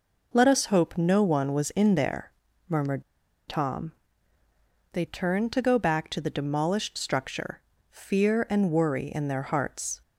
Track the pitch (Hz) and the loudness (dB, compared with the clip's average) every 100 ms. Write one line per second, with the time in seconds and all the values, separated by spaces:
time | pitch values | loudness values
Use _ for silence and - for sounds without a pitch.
0 | _ _ _ 240 254 269 - 190 165 - | _ _ _ 4 4 4 2 2 2 0
1 | 170 196 202 147 139 143 147 - 214 170 | 2 4 4 2 0 -2 -2 2 4 4
2 | 131 - - _ _ _ _ 156 139 135 | 2 -4 -12 _ _ _ _ -2 -2 -4
3 | - _ _ _ - - 139 - 160 _ | -8 _ _ _ -10 -4 -4 -4 -10 _
4 | _ _ _ _ _ _ _ _ _ - | _ _ _ _ _ _ _ _ _ -8
5 | 165 - 180 190 233 262 254 247 170 156 | -6 -4 -2 0 0 0 2 2 2 0
6 | - - 151 - 143 147 156 208 - - | -2 -6 -4 -4 -2 0 0 -2 -4 -10
7 | - 139 - - - - _ _ _ - | -4 -4 -4 -10 -10 -12 _ _ _ -20
8 | - 196 208 220 - 208 190 156 160 131 | -4 0 2 0 0 0 2 2 0 -2
9 | 139 151 143 135 139 151 127 - - - | -6 -6 -4 -4 -2 -2 -4 -6 -10 -10
10 | _ | _